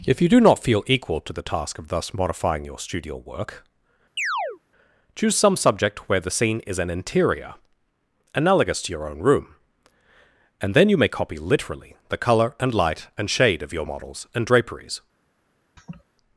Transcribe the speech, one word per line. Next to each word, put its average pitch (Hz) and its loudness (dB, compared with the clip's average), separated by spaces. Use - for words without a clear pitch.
If - 0
you 170 2
do 240 8
not 185 6
feel 107 2
equal 123 0
to - -14
the 85 -8
task - -6
of 78 -16
thus 85 -4
modifying 82 -2
your 71 -14
studio 73 -8
work, 65 -12
choose 214 0
some 202 4
subject 104 0
where 95 2
the 90 -4
scene 110 0
is 95 -4
an 87 -2
interior, 95 -2
analogous 139 2
to - -8
your 76 -6
own 76 -10
room, 131 2
and 98 -4
then 196 6
you 202 4
may 117 4
copy - -4
literally 80 -4
the - -6
color 113 2
and 127 -2
light 82 0
and 101 -6
shade 104 2
of 78 -12
your 78 -6
models 69 -12
and 117 -2
draperies. 113 0